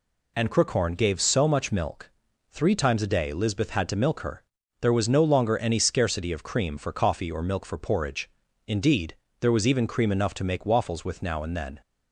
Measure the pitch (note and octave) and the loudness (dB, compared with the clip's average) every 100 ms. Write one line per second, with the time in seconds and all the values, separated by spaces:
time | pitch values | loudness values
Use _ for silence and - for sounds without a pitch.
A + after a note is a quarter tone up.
0 | _ _ _ - A#2 - - G2+ E2+ E2+ | _ _ _ -4 0 2 2 2 0 2
1 | G#2+ F#2 - C3 D3+ C#3+ - G2 D#2 - | 2 2 2 4 4 2 0 -2 -2 -8
2 | - _ _ _ _ - E3 G#3 C3 A2 | -20 _ _ _ _ 0 2 4 2 2
3 | G2+ G2 D2 D2+ A2 F#2+ G#2 G#2 F2+ G2 | 0 0 0 -2 -2 -2 -2 -2 -2 0
4 | C#3 - D#2 - _ _ _ _ B2 A#2+ | -2 -2 -8 -10 _ _ _ _ 2 2
5 | A2 C#3 D#3+ C#3+ A2+ A2 A2+ A2+ - - | 2 2 4 4 2 0 0 0 0 2
6 | A2+ - F2 D#2+ - B2+ F2 D2 E2+ - | 0 0 -4 -6 -4 -4 -2 -4 -8 0
7 | G#2+ F2+ E2+ D#2+ F2 F#2+ - E2 - G2 | 0 0 -6 -4 -2 -4 -4 -10 -2 -2
8 | D2 C#2 - _ _ _ - G#2+ C3+ B2+ | -2 -6 -12 _ _ _ -4 0 2 0
9 | D#2+ - _ _ A#2+ A#2 A2+ C3+ A2+ - | -2 -12 _ _ 2 2 2 0 0 0
10 | A2 G2 G2+ - F#2+ F#2 G2+ A#2 - E2 | 0 2 0 -2 -4 -4 0 0 0 -6
11 | F#2 F2 F2+ D#2 D#2+ E2+ C#2 C#2+ _ _ | -8 -6 -6 -4 -4 -6 -8 -12 _ _
12 | _ | _